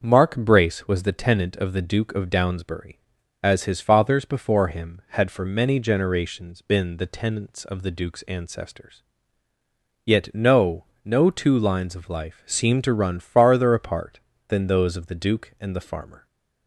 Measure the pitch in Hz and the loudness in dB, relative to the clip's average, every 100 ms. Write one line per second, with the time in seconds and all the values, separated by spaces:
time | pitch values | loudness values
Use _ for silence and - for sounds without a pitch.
0 | 117 123 160 127 110 104 85 - - 95 | 6 6 6 0 4 6 6 -2 -4 -2
1 | 95 - 127 107 90 - 95 95 87 104 | -2 -2 0 0 0 -4 -4 -4 -2 -2
2 | 110 98 92 92 90 90 85 - - - | -2 -4 -2 0 0 -2 -8 -12 -12 -20
3 | _ _ _ _ 98 95 - 92 - 107 | _ _ _ _ 0 0 -2 -6 4 4
4 | 107 135 - 135 - 104 90 82 82 87 | 6 0 -2 -8 0 0 0 -4 -12 -14
5 | _ - 95 - 92 104 127 135 113 98 | _ -2 -2 -2 -6 -2 0 0 0 0
6 | 95 90 87 - 87 87 - 101 90 85 | 0 -2 -4 -10 -18 -18 -2 0 0 -6
7 | 90 - 113 107 101 - - 95 95 87 | -8 -6 -6 -6 -10 -16 -12 -8 -8 -6
8 | 87 - - 92 87 - 90 - - _ | -8 -8 -10 -10 -10 -12 -14 -16 -20 _
9 | _ _ _ _ _ _ _ _ _ _ | _ _ _ _ _ _ _ _ _ _
10 | - 107 - 107 120 131 92 90 _ _ | 0 0 0 0 4 4 2 -2 _ _
11 | 104 120 180 - 147 131 104 92 92 90 | -4 2 2 2 2 2 2 0 -4 -10
12 | 82 82 80 _ - - 117 127 131 110 | -10 -8 -8 _ -8 -2 0 0 0 0
13 | 95 87 - 123 120 127 123 117 - 82 | 0 -4 0 4 6 6 2 0 -2 -8
14 | - _ _ _ _ 101 95 92 90 87 | -8 _ _ _ _ -4 0 2 2 -2
15 | 85 85 98 110 - _ 104 90 - 82 | -10 -4 -2 -2 -6 _ -8 -8 -8 -12
16 | 80 - _ _ _ _ | -12 -20 _ _ _ _